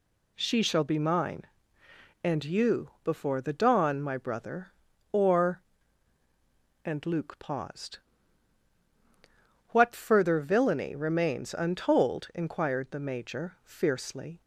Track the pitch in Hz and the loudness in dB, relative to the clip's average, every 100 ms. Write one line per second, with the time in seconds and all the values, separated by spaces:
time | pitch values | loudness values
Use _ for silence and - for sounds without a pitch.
0 | _ _ _ - - 233 - 165 147 151 | _ _ _ -8 0 0 2 0 0 0
1 | 151 175 147 - - _ _ _ - - | 2 0 -2 -8 -16 _ _ _ -20 -20
2 | - _ 170 160 147 190 233 156 - _ | -20 _ -2 -2 0 0 2 0 -4 _
3 | - 151 147 135 143 147 240 233 156 143 | -4 -2 -2 -2 -4 2 4 4 2 0
4 | 143 131 127 117 - 156 180 _ _ _ | -4 -6 -6 -6 -6 -12 -12 _ _ _
5 | _ 208 196 175 175 180 _ _ _ _ | _ 2 4 4 2 -2 _ _ _ _
6 | _ _ _ _ _ _ _ _ - 151 | _ _ _ _ _ _ _ _ -8 -6
7 | 170 165 - - - 135 92 - - - | -2 -4 -4 -14 -8 -8 -8 -12 -16 -16
8 | _ _ _ _ _ _ _ _ _ _ | _ _ _ _ _ _ _ _ _ _
9 | _ _ _ _ _ _ _ 233 240 - | _ _ _ _ _ _ _ 4 4 2
10 | - 214 175 160 143 202 262 143 76 139 | 4 4 6 0 2 2 4 0 -4 -4
11 | 156 165 170 120 - - 170 180 - 302 | -2 0 0 -2 -6 -4 -2 -2 2 4
12 | 135 135 - - 165 - 156 131 135 147 | 4 0 -8 -8 -6 -2 -2 -2 -4 -8
13 | 139 127 117 123 175 _ _ - 165 131 | -6 -6 -8 -10 -10 _ _ -2 0 0
14 | - 135 147 170 | -6 -12 -14 -16